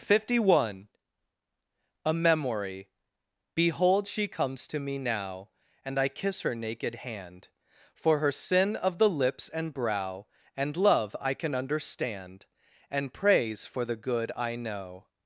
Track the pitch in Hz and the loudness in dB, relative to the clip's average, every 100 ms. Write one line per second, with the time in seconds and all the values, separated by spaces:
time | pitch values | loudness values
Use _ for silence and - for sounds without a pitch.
0 | - 214 214 240 202 160 113 95 104 _ | 4 2 4 2 6 6 4 -6 -16 _
1 | _ _ _ _ _ _ _ _ _ _ | _ _ _ _ _ _ _ _ _ _
2 | 156 165 170 160 139 107 98 95 95 _ | -4 2 4 4 0 -2 -4 -8 -14 _
3 | _ _ _ _ _ - 170 156 180 196 | _ _ _ _ _ 0 0 4 4 4
4 | 202 - 208 - 135 135 - 151 139 139 | 0 -4 -4 -2 -2 -2 -6 -6 -4 -4
5 | 127 110 98 92 98 _ _ _ 135 135 | -2 -2 -4 -8 -14 _ _ _ -6 -2
6 | 135 - 196 190 156 117 113 117 123 117 | -2 -2 -2 0 -2 -2 -4 -4 -4 -6
7 | 131 107 90 90 - _ _ _ _ - | -10 -10 -10 -16 -20 _ _ _ _ -2
8 | 165 151 147 143 - 185 196 214 185 170 | 2 2 2 2 2 4 2 0 -2 4
9 | 220 156 131 - - 160 165 139 113 104 | 2 4 0 0 -6 -4 -4 -2 -2 0
10 | 95 95 - _ _ - 143 151 202 143 | -2 -8 -14 _ _ -4 -4 2 4 4
11 | 107 - 135 135 156 131 131 151 - - | 2 -4 -4 -2 -2 -2 -2 -2 0 0
12 | 131 101 92 95 - _ _ _ _ 139 | -2 -4 -10 -16 -20 _ _ _ _ -4
13 | 139 - 202 180 113 107 - 131 120 113 | -4 0 4 4 2 -4 -4 -4 -2 -2
14 | 127 120 113 - 120 120 117 101 92 92 | -2 -2 -2 -4 -4 -4 -6 -6 -8 -14
15 | _ _ | _ _